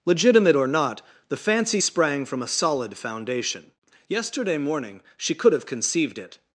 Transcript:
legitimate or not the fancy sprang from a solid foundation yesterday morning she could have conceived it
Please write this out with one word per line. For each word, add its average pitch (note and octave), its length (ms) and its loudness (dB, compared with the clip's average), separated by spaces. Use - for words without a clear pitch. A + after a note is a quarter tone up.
legitimate F#3+ 500 6
or C3+ 120 2
not C#3 340 -2
the C#3+ 80 -4
fancy G#3+ 460 0
sprang D3 460 0
from B2+ 180 -6
a A#2 40 -8
solid B2+ 500 -2
foundation A2+ 760 -6
yesterday G#3 480 -4
morning C#3 440 -4
she - 180 -4
could - 180 4
have C#3+ 120 0
conceived A#2+ 540 -2
it - 180 -16